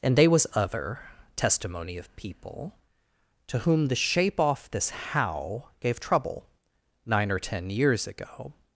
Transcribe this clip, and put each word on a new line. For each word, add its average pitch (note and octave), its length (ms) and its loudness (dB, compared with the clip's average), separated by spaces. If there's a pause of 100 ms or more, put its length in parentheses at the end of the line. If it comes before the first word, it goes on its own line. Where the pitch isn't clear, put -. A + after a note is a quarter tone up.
And C3 140 4
they D#3 100 10
was E3 260 4
other F#2+ 460 -2 (360)
Testimony F2+ 600 -2
of - 180 -14
People - 600 -12 (720)
to B2+ 120 -2
whom D#3+ 280 4
the B2+ 80 2
shape - 440 0
off D3 320 0
this - 180 -2
How, F#2+ 760 -4 (140)
gave A#2+ 200 -2
trouble - 460 0 (600)
nine G#2 260 2
or F#2+ 80 0
ten F#2 300 -6
years A#2+ 380 2
ago. - 460 -14 (220)